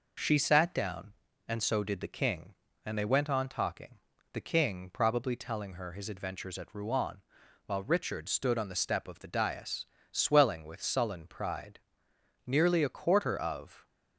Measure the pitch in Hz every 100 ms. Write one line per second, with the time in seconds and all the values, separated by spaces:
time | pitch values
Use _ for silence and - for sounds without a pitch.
0 | _ - - 147 - 151 175 - 98 87
1 | 101 - _ _ - 117 - 107 104 95
2 | 92 - 131 85 - - _ _ 110 107
3 | 104 135 143 135 131 - 95 - 98 -
4 | _ _ _ 117 - 165 131 90 90 -
5 | 113 117 127 120 - 113 98 87 90 90
6 | 101 101 95 95 95 92 85 104 104 131
7 | 90 90 _ - - _ - 98 104 175
8 | - 92 80 - 131 117 101 92 - 101
9 | - 87 90 113 104 - - - - _
10 | _ - - 147 127 80 78 82 - 139
11 | 113 90 87 - 98 80 78 - _ _
12 | _ _ _ _ - 139 175 175 147 -
13 | - 202 135 92 82 73 76 - _ _
14 | _